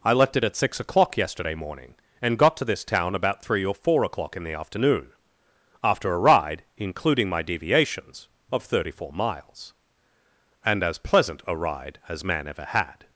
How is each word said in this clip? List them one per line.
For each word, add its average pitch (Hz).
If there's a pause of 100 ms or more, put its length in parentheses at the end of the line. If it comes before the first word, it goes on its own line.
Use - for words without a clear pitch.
I 117
left 131
it 127
at 107
six -
o'clock -
yesterday 82
morning, 73 (280)
and 117
got 156
to 135
this 107
town 92
about 98
three 98
or 98
four 156
o'clock 85
in 87
the 80
afternoon, 92 (760)
after 101
a 87
ride, 90 (140)
including 110
my 85
deviations, 85 (240)
of 127
thirty 82
four 73
miles; 87 (920)
and 101
as 85
pleasant 104
a 87
ride 73 (100)
as 80
man 80
ever 73
had. 80 (100)